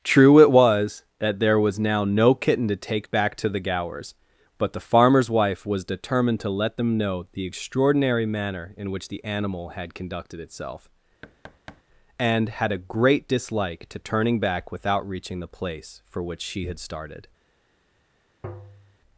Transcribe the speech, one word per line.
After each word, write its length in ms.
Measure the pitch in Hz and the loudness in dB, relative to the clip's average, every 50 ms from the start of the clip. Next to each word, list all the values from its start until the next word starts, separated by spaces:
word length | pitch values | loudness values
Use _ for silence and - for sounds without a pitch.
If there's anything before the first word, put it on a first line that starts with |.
| _ | _
True 360 | - - 143 135 139 143 151 | 4 6 8 8 10 10 10
it 100 | 151 147 | 10 10
was 540 | 131 127 127 117 107 104 104 107 - - _ _ _ _ | 10 8 8 8 4 2 0 -4 -6 -12 _ _ _ _
that 200 | 107 107 101 98 | -2 -2 -2 2
there 200 | 110 107 110 107 | 2 2 4 4
was 200 | 107 104 95 104 | 2 0 0 0
now 260 | 107 107 107 107 101 | -2 0 0 0 0
no 280 | 101 101 107 113 123 135 | 0 2 6 6 6 6
kitten 340 | - - - 127 - 123 | 4 2 0 0 0 0
to 80 | 107 101 | -2 -4
take 360 | 92 - - 110 110 - _ | -4 -4 -6 -6 -6 -6 _
back 240 | - 110 104 104 - | -2 -2 -2 -2 -4
to 140 | - - 107 | -4 -4 -4
the 100 | 98 101 | -4 -4
Gowers, 560 | 92 95 90 90 87 85 71 73 - - - _ _ _ _ _ _ _ _ | -4 -4 -4 -4 -4 -6 -8 -12 -14 -16 -20 _ _ _ _ _ _ _ _
but 160 | _ 107 95 - | _ -4 -4 -4
the 60 | 95 | -10
farmer's 500 | - _ - 117 120 127 135 135 123 107 | -6 _ 6 6 6 8 6 4 2 2
wife 340 | 113 110 104 101 95 - - | 0 0 0 0 -2 -6 -4
was 220 | 104 101 95 90 | -4 -4 -4 -4
determined 540 | - 95 90 - - 131 127 123 120 113 104 | -6 -8 -10 -6 -4 -2 0 0 0 0 -2
to 100 | - 107 | -4 -4
let 300 | 98 98 107 113 _ | -4 -2 -4 -4 _
them 200 | - 120 117 113 | -4 -2 -2 0
know 280 | 110 104 101 95 90 85 _ _ | 0 -2 -2 -4 -6 -10 _ _
the 120 | 98 92 | -10 -10
extraordinary 800 | 90 - - - - - 131 135 143 143 143 139 131 120 117 113 | -8 -10 -12 -14 -6 -2 0 2 2 2 2 0 0 0 0 -2
manner 480 | 110 107 107 101 101 95 90 85 90 104 | -2 -4 -4 -4 -6 -6 -8 -12 -14 -14
in 140 | 104 101 98 | -10 -8 -8
which 180 | 95 95 - - | -6 -8 -8 -10
the 140 | 101 - - | -12 -10 -8
animal 440 | 107 104 104 104 98 95 87 87 85 | -8 -6 -4 -4 -4 -6 -6 -10 -12
had 240 | - 98 87 85 - | -10 -12 -12 -12 -10
conducted 460 | - 92 87 90 87 - _ - 82 | -12 -10 -10 -10 -10 -12 _ -14 -14
itself, 500 | 80 - - - 80 67 60 - _ _ _ _ _ _ _ _ - - _ _ _ - _ _ _ - - _ _ _ _ _ _ _ _ | -14 -16 -12 -12 -12 -12 -12 -14 _ _ _ _ _ _ _ _ -20 -20 _ _ _ -20 _ _ _ -20 -20 _ _ _ _ _ _ _ _
and 300 | - 123 117 113 113 113 | -4 -2 0 0 0 -2
had 240 | 113 110 - 110 107 | -4 -4 -4 -4 -4
a 60 | 101 | -4
great 500 | 90 92 92 - 110 120 131 143 - - | -6 -8 -8 -2 2 2 4 2 2 0
dislike 600 | - 131 123 - - 113 107 98 90 82 - - _ | -2 -4 -4 -4 -4 -6 -4 -4 -6 -8 -12 -16 _
to 100 | - 104 | -16 -16
turning 400 | _ - 113 110 110 117 120 110 | _ -2 -2 0 0 0 0 0
back 320 | 107 98 90 87 - - | -2 -2 -2 -4 -8 -10
without 360 | - 87 - 98 101 101 - | -14 -6 -4 -2 -2 -2 -2
reaching 340 | 98 95 90 - - 92 90 | -6 -10 -10 -10 -10 -10 -10
the 60 | 87 | -10
place 560 | 87 - - 95 90 82 76 - - - - _ _ | -12 -10 -8 -8 -8 -8 -10 -14 -20 -20 -20 _ _
for 140 | - 95 87 | -8 -8 -6
which 180 | 87 85 80 | -6 -8 -10
she 260 | - - - 101 90 | -10 -10 -8 -8 -8
had 120 | 85 87 - | -8 -10 -12
started. 480 | - - 85 78 78 76 73 - - _ _ _ _ _ _ _ _ _ _ _ _ _ _ _ _ _ _ _ _ _ _ _ - - - - - - - - _ _ _ _ _ _ _ | -12 -12 -12 -12 -12 -14 -16 -18 -20 _ _ _ _ _ _ _ _ _ _ _ _ _ _ _ _ _ _ _ _ _ _ _ -16 -16 -16 -16 -20 -20 -20 -20 _ _ _ _ _ _ _